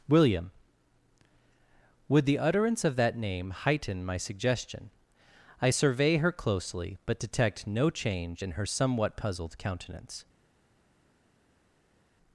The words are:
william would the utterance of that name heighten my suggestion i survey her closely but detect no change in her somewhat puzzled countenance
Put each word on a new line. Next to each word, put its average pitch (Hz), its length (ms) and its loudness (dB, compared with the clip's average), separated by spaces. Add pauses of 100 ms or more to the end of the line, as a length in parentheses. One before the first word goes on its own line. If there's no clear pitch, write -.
william 110 420 6 (1600)
would 143 160 6
the 139 140 2
utterance 202 440 0
of 147 140 2
that 117 180 2
name 95 360 -4
heighten 104 520 -2
my 92 140 -4
suggestion 107 720 -4 (720)
i 127 80 4
survey 143 500 4
her 165 140 2
closely 92 720 -4
but 117 140 -2
detect - 480 -2
no 120 220 2
change 87 540 -4
in 95 100 -4
her 98 140 -4
somewhat 120 520 0
puzzled 87 400 -4
countenance - 680 -10 (2000)